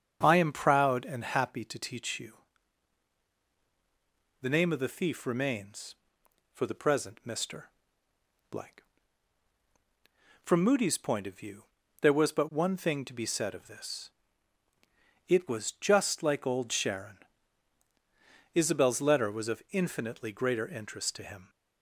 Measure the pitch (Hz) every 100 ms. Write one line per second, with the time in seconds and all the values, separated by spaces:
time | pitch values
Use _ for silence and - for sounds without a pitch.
0 | _ _ 151 175 160 - - 139 139 123
1 | 214 127 110 139 127 127 110 120 - 120
2 | - - 113 - _ _ _ _ _ _
3 | _ _ _ _ _ _ _ _ _ _
4 | _ _ _ _ 127 156 175 147 127 -
5 | 180 - 131 120 139 110 98 - - -
6 | _ _ _ _ _ - 113 - 151 139
7 | 98 - 120 110 - 165 - _ _ _
8 | _ _ _ _ _ 52 - - _ _
9 | _ _ _ _ _ _ _ _ _ _
10 | _ _ _ _ - 175 196 277 190 -
11 | - 110 98 - 107 98 _ _ _ _
12 | 151 143 151 - 156 151 180 190 170 143
13 | 131 120 110 - 104 90 - - - -
14 | - _ _ _ _ _ _ _ _ _
15 | _ _ - 180 180 113 - - - 202
16 | - - 156 143 131 127 113 - 120 95
17 | 104 98 - _ _ _ _ _ _ _
18 | _ _ _ - _ 170 156 151 131 120
19 | 143 147 107 107 110 110 - 196 180 -
20 | 113 120 113 101 127 117 117 139 107 101
21 | - - 90 101 92 _ _ _